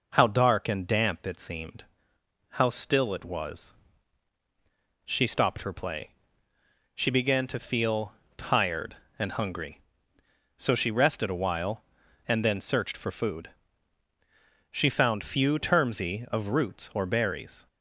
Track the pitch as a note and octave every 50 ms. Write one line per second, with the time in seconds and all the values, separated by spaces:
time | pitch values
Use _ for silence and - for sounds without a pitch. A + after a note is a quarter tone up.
0 | _ _ - - B2+ A2+ G#2 B2 B2 B2 A2+ G2+ _ - G#2 G2 F#2 F2 A2+ G#2+
1 | A2+ G#2+ E2+ - - F#2+ E2 - - - F2 E2 D#2+ E2 - - - _ _ _
2 | _ _ _ _ _ _ _ _ _ _ - - C3+ B2 - - - - C#3 C3+
3 | C3 G#2+ F#2+ E2+ - F2 F2+ D#2+ D#2 C#2+ - - - - - - _ _ _ _
4 | _ _ _ _ _ _ _ _ _ _ _ _ _ _ _ _ _ _ _ _
5 | _ - - - B2+ A2 - - A#2 F#2+ - - - G2+ F2+ - - F2+ D#2+ D2
6 | - - _ _ _ _ _ _ _ _ _ _ _ _ _ _ _ _ _ -
7 | - C#3+ B2+ C3 B2 C3+ C3+ C3 C3 B2+ - A#2 - - - A#2 A2+ A2+ A2 G#2+
8 | A2 G2+ - _ _ _ _ - - - - A#2 G2+ F2+ E2 D#2+ - - - -
9 | _ _ _ - A2 F#2+ - - G#2+ F#2+ E2+ E2+ D#2+ D2 - _ _ _ _ _
10 | _ _ _ _ _ _ _ _ _ _ _ _ - - B2+ A2+ - A#2 G#2+ A#2
11 | C#3 D#3 - - G#2+ G2 F#2 F2 F#2 F#2 E2+ E2 F2 G2 A2+ - _ _ _ _
12 | _ _ _ _ _ - A#2 A2 G#2+ A2+ G#2 G2 - - - A#2+ G2 - - -
13 | - G#2+ - - A#2+ G#2+ E2 D#2+ D#2+ - - _ _ _ _ _ _ _ _ _
14 | _ _ _ _ _ _ _ _ _ _ _ _ _ _ - - - C#3 - -
15 | C3+ A#2+ A2 G2+ - - - C#3 C3+ C#3 D3+ D3+ - - - E3+ C#3+ A#2+ A2 -
16 | F#2+ E2+ F#2 G#2+ A#2+ - - A2 G#2 G2+ A2+ D#3 C#3 F#2 - - - - - G#2
17 | F#2+ F#2 G#2+ A#2 A#2 G2+ E2 C#2+ - - - - - _ _ _